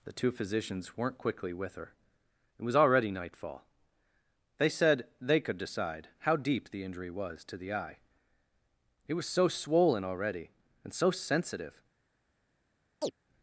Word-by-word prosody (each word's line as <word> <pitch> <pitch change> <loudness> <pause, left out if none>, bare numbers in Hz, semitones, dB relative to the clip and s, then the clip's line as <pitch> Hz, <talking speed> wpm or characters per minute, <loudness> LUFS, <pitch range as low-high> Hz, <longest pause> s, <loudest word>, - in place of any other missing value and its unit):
The - - -13
two 125 - +1
physicians 105 -5 -4
weren't - - -2
quickly 90 - -3
with 95 +1 -7
her. - - -12 0.7
It - - -12
was 120 +3 -1
already 130 -7 +7
nightfall. 90 -3 -9 0.9
They 150 - +5
said 150 -5 +4
they 150 +5 +4
could 130 - -4
decide 95 -2 -5
how 155 +1 +4
deep 145 -2 -1
the 100 -2 -8
injury 90 -1 -8
was 85 -5 -7
to - - -10
the 95 +3 -7
eye 105 - -5 1.1
it 155 - 0
was 170 - -3
so 180 0 +5
swollen 160 - +4
already 95 -2 -4 0.3
and - - -13
so 180 - +4
sensitive. 180 -3 -2
115 Hz, 145 wpm, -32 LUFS, 95-155 Hz, 1.1 s, already